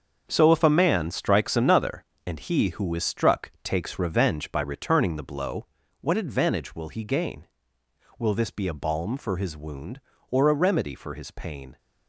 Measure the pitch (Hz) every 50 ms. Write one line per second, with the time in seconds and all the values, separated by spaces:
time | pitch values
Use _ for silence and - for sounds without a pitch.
0 | _ _ _ _ _ - - - 160 160 165 - - 151 151 165 185 170 110 87
1 | 78 82 - - - - 98 107 107 - - 123 117 151 185 143 78 - - -
2 | _ _ _ _ _ 90 82 76 - - 175 151 110 92 - - 101 85 82 85
3 | - - - - - 151 - - - - _ _ _ - 98 92 85 - - -
4 | 90 85 80 113 135 123 82 76 - - - 76 76 69 71 - - - 160 160
5 | 120 90 80 76 69 - 71 71 69 64 64 101 - _ _ _ _ _ _ _
6 | - 139 175 220 208 139 95 120 156 170 117 82 73 - - 82 80 78 - 113
7 | 107 107 127 151 175 135 - 80 82 _ _ _ _ _ _ _ _ _ _ _
8 | _ _ _ - 117 110 101 104 113 - _ - 98 90 80 71 - 78 78 80
9 | 85 98 123 135 - 113 92 87 98 87 78 73 76 78 73 69 71 90 127 -
10 | _ _ _ _ _ _ 123 131 139 151 151 143 175 190 196 139 101 73 67 -
11 | - 76 71 71 71 - _ - - 85 76 69 67 65 67 _ _ _ _ _
12 | _